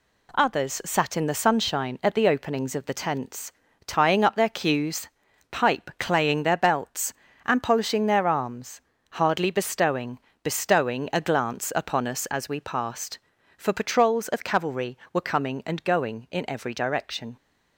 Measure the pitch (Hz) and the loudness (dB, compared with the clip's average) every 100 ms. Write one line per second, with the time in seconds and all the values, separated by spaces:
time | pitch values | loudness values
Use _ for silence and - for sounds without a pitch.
0 | _ _ _ - 277 151 135 - - - | _ _ _ 0 0 0 -2 -6 -2 0
1 | 165 170 151 147 226 226 - 147 131 127 | 0 -2 -2 2 2 2 0 -2 -4 -2
2 | 208 220 214 143 - 139 131 147 - 135 | 0 4 4 2 -2 -4 -4 -6 -6 -6
3 | 165 143 123 - - _ _ _ - - | -4 -4 -6 -12 -14 _ _ _ -4 2
4 | 156 196 214 - 226 - 165 147 151 - | 4 4 2 2 0 0 0 2 0 -6
5 | - _ _ _ _ - 233 147 - - | -12 _ _ _ _ 0 2 2 -6 -10
6 | - 170 151 147 151 175 180 151 - - | 0 2 4 2 2 4 4 2 -4 -6
7 | - - _ _ - 247 - 226 208 214 | -8 -8 _ _ 0 0 4 2 2 0
8 | 214 202 180 151 123 120 127 - _ _ | 4 4 4 0 -2 -8 -14 -20 _ _
9 | _ - 160 160 185 185 - - 165 131 | _ 0 2 2 0 0 -2 2 2 2
10 | 120 127 _ _ 151 - - 180 123 123 | -6 -12 _ _ -6 -4 4 4 4 -2
11 | 143 170 160 151 117 120 - - - 139 | -2 -2 2 2 0 -4 -4 -4 -2 -2
12 | 123 131 - 139 - 143 - 131 117 - | -2 -6 -6 -6 -6 -8 -6 -4 -4 -8
13 | - - _ _ _ _ - 202 - - | -12 -14 _ _ _ _ -4 -2 0 2
14 | 226 226 - - - 196 165 127 123 127 | 4 2 -2 -6 0 0 0 -4 -6 -8
15 | - 175 - 151 135 131 - 165 - 175 | -4 -4 0 -2 -2 -4 -6 -4 0 0
16 | 123 110 123 180 - 131 123 117 123 143 | 0 -6 -8 -8 -6 -8 -8 -4 -2 -2
17 | - - 117 123 _ _ _ | -4 -12 -10 -16 _ _ _